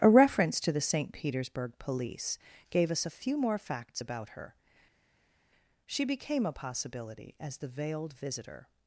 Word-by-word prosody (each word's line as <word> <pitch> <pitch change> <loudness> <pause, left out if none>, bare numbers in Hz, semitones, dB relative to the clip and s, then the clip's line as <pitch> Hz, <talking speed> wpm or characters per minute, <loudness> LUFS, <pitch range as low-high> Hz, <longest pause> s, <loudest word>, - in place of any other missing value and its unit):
A 220 - +13
reference 245 -6 +9
to 170 - +3
the 150 -1 0
Saint 150 +1 +2
Petersburg 130 -3 -4
police 125 -3 -3 0.3
gave 170 -1 +4
us 165 0 +1
a 165 - -6
few 270 +3 -1
more 225 -7 +2
facts 125 - -6
about 120 -3 -7
her. - - -13 1.3
She 285 - 0
became 275 -1 0
a 155 - -1
possibility 125 -4 -7
as 145 -3 -7
the 145 - -8
veiled 155 +3 -5
visitor. 125 - -8
145 Hz, 155 wpm, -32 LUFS, 125-180 Hz, 1.3 s, A